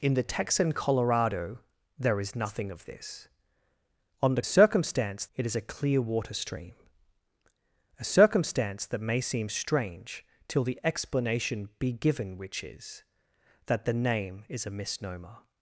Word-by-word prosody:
In 140 -1 +3
the 125 - +2
Texan 170 +5 +1
Colorado 120 - +1 0.4
there 115 -5 +2
is 100 0 -6
nothing 105 -2 -4
of 85 - -15
this; - - -12 0.9
on 130 -1 +4
the 120 - +1
circumstance, 165 - +4
it 130 - -2
is 115 - -2
a 115 - -1
clear 140 +4 0
water 115 -1 -3
stream. - - -6 1.3
A - - -10
circumstance 160 - +4
that 120 - -5
may 115 +3 0
seem 120 -3 -2
strange, 105 - -3 0.2
till 140 - +1
the 125 0 -4
explanation 120 -8 -1
be 130 -1 -1
given 120 -8 -1
which 95 0 -7
is, - - -14 0.6
that 115 -2 -1
the 120 - +1
name 110 -5 -2
is 120 -5 -6
a 105 - -7
misnomer. 95 -3 -8
120 Hz, 140 wpm, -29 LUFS, 100-130 Hz, 1.3 s, on